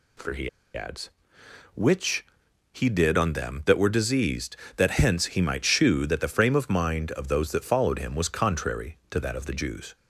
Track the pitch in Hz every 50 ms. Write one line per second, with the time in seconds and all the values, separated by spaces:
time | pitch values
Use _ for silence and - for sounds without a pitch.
0 | _ _ _ - - - 69 73 64 64 _ _ _ _ - 60 52 - - -
1 | - - _ _ _ _ _ - - - - - - - _ - 95 135 185 185
2 | - - - - - _ _ _ _ _ _ _ _ _ _ - 131 127 110 87
3 | 82 78 78 87 82 82 76 69 64 58 65 69 - - 95 - 98 101 104 113
4 | 107 110 135 131 113 76 64 60 - - - - - - - - 92 92 - -
5 | 151 123 90 85 - - - 98 90 76 67 67 - - - - 156 127 80 69
6 | 71 73 76 73 - 78 - - - 123 139 147 135 - 95 90 85 82 80 80
7 | 78 78 - - 73 67 71 71 78 - - 85 - - 123 131 123 80 67 67
8 | - 62 67 78 - - - - 117 107 85 76 - 64 57 57 57 - - _
9 | _ _ - 73 67 65 60 64 - 71 69 69 76 65 53 50 - - - _
10 | _